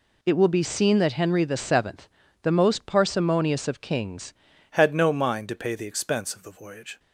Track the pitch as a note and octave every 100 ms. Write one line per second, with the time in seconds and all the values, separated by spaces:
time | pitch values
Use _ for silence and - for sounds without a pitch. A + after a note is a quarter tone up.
0 | _ _ - D#3+ F#3+ F3 E3+ - G3+ G#3
1 | E3 B2 F3 F3 D3+ C3+ - C3+ G#2+ -
2 | - _ _ _ - E3+ G3 A3+ - G3+
3 | G3 G3 E3+ E3 D#3 C#3+ - C3+ - C#3
4 | G2+ F2+ - _ _ _ _ - D#3 D3+
5 | E3 C#3+ C3+ A2 G#2+ A#2+ A#2+ A2 G#2+ -
6 | - C3 G2 G2+ G2 F#2+ G#2 G2+ A2+ -
7 | _